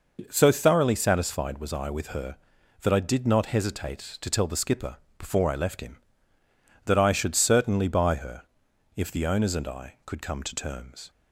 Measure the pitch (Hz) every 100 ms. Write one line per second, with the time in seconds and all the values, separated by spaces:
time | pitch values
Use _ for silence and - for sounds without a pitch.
0 | _ - - - 147 139 160 165 135 107
1 | - 90 85 - 71 73 73 73 71 73
2 | - 73 65 - _ _ _ _ 104 98
3 | 92 127 123 110 - 117 101 - 67 69
4 | - - - - 87 85 - 131 67 -
5 | _ _ - 98 87 69 90 - 67 69
6 | _ _ _ _ _ _ _ _ - 98
7 | 98 95 87 - - 117 120 98 92 90
8 | 87 78 64 60 _ _ _ _ _ -
9 | 90 85 80 98 104 87 69 64 65 _
10 | - - - 71 69 - 76 64 62 60
11 | - _ _